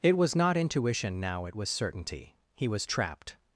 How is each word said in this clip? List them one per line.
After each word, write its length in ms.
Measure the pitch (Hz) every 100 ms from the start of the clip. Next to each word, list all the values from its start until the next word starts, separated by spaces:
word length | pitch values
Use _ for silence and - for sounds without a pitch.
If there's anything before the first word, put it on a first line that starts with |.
It 140 | 170 185
was 180 | 175
not 220 | 165 175 170
intuition 600 | 165 143 120 117 101 92
now 260 | 95 90
it 100 | 90
was 140 | 107 101
certainty. 680 | - 101 92 82 73 - _ _
He 120 | _ 127
was 200 | 104 -
trapped! 500 | - 90 76 - - _